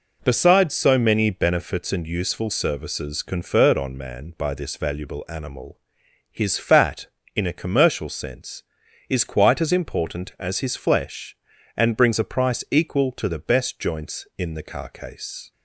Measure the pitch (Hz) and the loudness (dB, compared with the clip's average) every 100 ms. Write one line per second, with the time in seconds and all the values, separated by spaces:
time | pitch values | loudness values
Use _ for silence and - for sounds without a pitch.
0 | _ _ - 117 175 190 180 - 143 131 | _ _ 0 4 6 6 4 2 4 4
1 | 113 107 110 95 85 87 - 90 - 92 | 4 4 2 2 0 0 -2 -6 -2 -4
2 | 80 85 92 - 113 - 82 71 73 - | -2 -4 -4 -4 -4 -2 -2 -2 -6 -6
3 | 73 73 - 90 - 110 139 87 67 65 | -6 -6 -4 -6 0 4 4 2 -2 -8
4 | 65 62 78 - 73 71 69 - 76 73 | -10 -10 -12 -6 -4 -4 -8 -4 -4 -4
5 | 71 73 - 82 73 69 67 - _ _ | -6 -8 -8 -10 -10 -12 -14 -18 _ _
6 | _ _ _ - 101 - - 156 87 - | _ _ _ -4 -2 -2 4 4 4 -2
7 | - _ _ - 92 - 92 107 160 - | -18 _ _ -4 -2 -4 -2 4 4 2
8 | 76 - 69 62 - - _ _ _ _ | -8 -8 -10 -10 -14 -18 _ _ _ _
9 | _ 123 - - 104 135 156 180 - 92 | _ -2 0 4 4 4 2 0 0 -2
10 | 82 87 90 _ 92 98 131 - 170 117 | -2 -4 -8 _ -6 -4 -4 -4 2 2
11 | 67 - - _ _ _ _ - 117 113 | 0 -10 -14 _ _ _ _ 0 2 6
12 | 120 110 107 - 127 120 - 143 165 143 | 4 4 -2 0 0 -2 0 0 2 0
13 | 135 - 101 80 - 127 - - 92 80 | 0 -2 -4 -4 0 0 0 -4 -4 -4
14 | 76 - - - 85 78 - 73 65 - | -8 -12 -14 -6 -4 -4 -8 -10 -10 -10
15 | 65 - - - - _ | -14 -12 -12 -14 -18 _